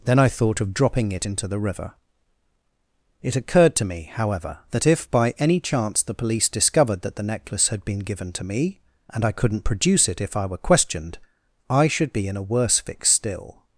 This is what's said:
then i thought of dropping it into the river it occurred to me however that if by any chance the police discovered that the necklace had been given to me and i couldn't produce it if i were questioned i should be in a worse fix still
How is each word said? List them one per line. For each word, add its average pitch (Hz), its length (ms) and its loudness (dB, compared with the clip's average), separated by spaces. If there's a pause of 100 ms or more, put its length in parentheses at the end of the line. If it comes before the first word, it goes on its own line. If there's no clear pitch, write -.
then 127 140 4
i 135 80 6
thought 110 340 0
of 98 120 -2
dropping 117 380 0
it 92 160 -4
into 98 220 -4
the 101 120 -4
river 104 340 -6 (1300)
it 127 140 -4
occurred 165 420 4
to 113 80 2
me 85 280 -8
however 95 460 -4 (120)
that 120 160 0
if 160 240 2
by 120 280 2
any 170 200 2
chance 110 420 -2
the - 120 -6
police 113 340 -2
discovered 110 540 2
that - 160 -6
the 104 60 -6
necklace 104 440 -2
had 101 160 -4
been 101 160 -4
given 95 340 -6
to - 120 -8
me 131 340 -2 (300)
and 113 160 -2
i 107 80 0
couldn't 107 320 0
produce 175 420 2
it 90 140 -6
if 101 160 -6
i 98 80 -2
were 92 120 -8
questioned 85 600 0 (520)
i 143 200 4
should 147 240 -2
be 101 140 -2
in 98 100 -6
a 98 60 -8
worse 117 360 0
fix - 300 -4
still - 560 -4 (120)